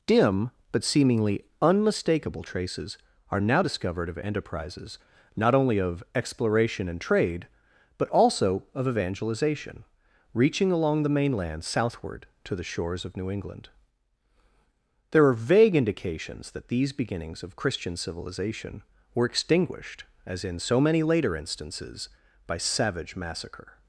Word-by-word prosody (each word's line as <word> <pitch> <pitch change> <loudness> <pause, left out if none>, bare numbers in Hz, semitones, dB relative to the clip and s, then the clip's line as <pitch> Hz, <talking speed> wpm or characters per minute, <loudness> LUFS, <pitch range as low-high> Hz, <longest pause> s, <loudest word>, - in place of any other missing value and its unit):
Dim 120 - +4 0.2
but - - 0
seemingly 115 -10 +3 0.2
unmistakable 190 -5 +2
traces 90 -1 -7 0.3
are 100 0 -1
now 115 +6 +4
discovered 90 - -2
of 90 - -9
enterprises, 105 -1 -7 0.4
not 115 +5 +3
only 130 -6 +4
of 90 -3 -3
exploration 110 -3 0
and 85 0 -8
trade, 90 - +1 0.5
but - - 0
also 200 - +4
of 130 -2 -2
evangelization, 110 +4 -2 0.5
reaching 150 - +3
along 155 -3 +2
the 145 - 0
mainland 110 - -1
southward 115 +5 -3 0.2
to - - -5
the - - -8
shores 85 +1 -5
of 95 - -11
New 95 -1 -6
England. 100 -1 -9 1.4
There 155 -2 +8
are 135 - +6
vague 180 - +6
indications 95 - -3
that - - -12
these 135 +3 0
beginnings 95 - -7
of - - -13
Christian 85 - -3
civilization 90 +4 -7 0.3
were 120 0 +2
extinguished, 160 +4 0 0.2
as 90 +2 -8
in 90 -3 -6
so 120 +7 +2
many 160 +3 +4
later 165 - +2
instances, 75 +2 -8 0.4
by - - -4
savage - - -1
massacre. - - -10
115 Hz, 130 wpm, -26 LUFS, 90-145 Hz, 1.4 s, There